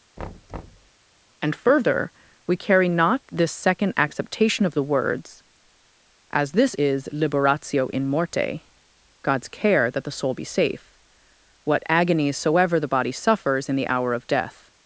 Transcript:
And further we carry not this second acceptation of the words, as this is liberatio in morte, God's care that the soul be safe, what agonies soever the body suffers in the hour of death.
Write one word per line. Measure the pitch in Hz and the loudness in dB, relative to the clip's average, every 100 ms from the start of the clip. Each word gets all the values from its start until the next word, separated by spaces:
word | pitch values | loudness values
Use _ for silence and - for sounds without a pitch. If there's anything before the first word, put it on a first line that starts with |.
| _ 50 50 - _ - - - _ _ _ _ _ _ | _ -14 -14 -14 _ -14 -14 -20 _ _ _ _ _ _
And | 151 151 | -4 0
further | 240 294 185 - - _ _ _ - | 2 4 4 0 -4 _ _ _ -4
we | 180 | -4
carry | - 190 180 | 4 4 4
not | 170 165 262 _ | 2 2 2 _
this | 165 165 | -2 -2
second | - 190 180 196 - | 0 0 0 0 0
acceptation | 143 - 143 - 220 - 185 | 0 -2 -10 0 0 2 0
of | |
the | 147 | 0
words, | 139 139 - 117 - - _ _ _ _ _ _ _ _ _ | 0 0 0 -4 -8 -20 _ _ _ _ _ _ _ _ _
as | 147 143 | -2 0
this | 170 269 - | 2 2 2
is | 143 139 - | 0 0 -4
liberatio | 151 156 143 139 143 - 139 131 | -2 0 2 2 0 -2 -2 0
in | 131 135 | -2 -2
morte, | 143 170 - - 160 _ _ _ _ _ _ | -2 -2 -2 -4 -6 _ _ _ _ _ _
God's | - 131 - | -2 -2 -4
care | - 214 170 123 | -2 2 4 2
that | 139 | -2
the | - | -8
soul | - 135 | -6 -4
be | - | -4
safe, | - - 156 - - _ _ _ _ _ _ _ | -4 0 0 -2 -12 _ _ _ _ _ _ _
what | - 147 - | -2 0 2
agonies | 165 175 165 143 139 | 2 4 2 0 -2
soever | 160 165 180 170 | 0 2 2 0
the | 147 | 0
body | 135 123 | -2 -2
suffers | 131 - 220 143 135 - | -2 0 0 0 -2 -2
in | 135 | -4
the | 127 | -2
hour | 127 123 | -2 0
of | 120 - | -4 -2
death. | 139 - - _ _ | -2 -2 -12 _ _